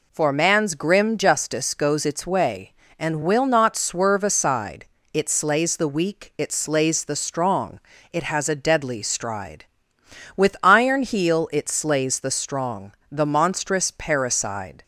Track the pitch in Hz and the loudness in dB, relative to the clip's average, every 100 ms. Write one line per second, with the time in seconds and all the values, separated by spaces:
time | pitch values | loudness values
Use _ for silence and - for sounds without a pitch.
0 | _ - 151 139 175 208 214 151 151 190 | _ 0 0 4 4 4 0 -4 2 4
1 | 214 220 190 147 - 110 - - 147 147 | 4 2 2 2 0 -6 -6 -2 0 0
2 | 151 - - 185 147 95 95 _ _ - | -2 -4 -4 0 0 -2 -14 _ _ -6
3 | 160 156 160 226 269 240 220 - - 175 | -4 -2 2 2 4 4 2 0 -4 0
4 | 196 202 202 - 156 127 101 71 - _ | 2 2 0 0 0 0 -4 -12 -20 _
5 | _ 156 - - 151 151 165 - 160 143 | _ -4 -2 -2 0 0 0 -2 -2 0
6 | 190 - - - 143 - - 156 160 160 | -4 -6 -16 -8 -4 -4 0 2 2 0
7 | - 143 - - 180 170 104 - _ - | -4 -6 -6 -2 0 0 -4 -12 _ -20
8 | _ 170 - 151 143 147 156 160 135 117 | _ -6 -2 -2 -2 -2 2 2 0 -6
9 | - - 117 107 90 76 - _ _ _ | -6 -6 -6 -8 -10 -16 -20 _ _ _
10 | _ - - - 196 - 180 208 254 269 | _ -20 -14 0 0 4 6 6 6 0
11 | 247 214 170 165 165 147 - - 151 143 | 0 0 2 2 0 -2 -2 -4 0 0
12 | 131 - 135 - - 139 127 104 98 _ | 0 -2 -4 -4 -4 -4 -4 -6 -12 _
13 | _ 147 147 147 170 185 - 190 - - | _ -2 0 2 2 0 -2 -2 -2 -6
14 | - 147 123 - 110 98 92 67 | -2 0 0 -2 -4 -8 -10 -16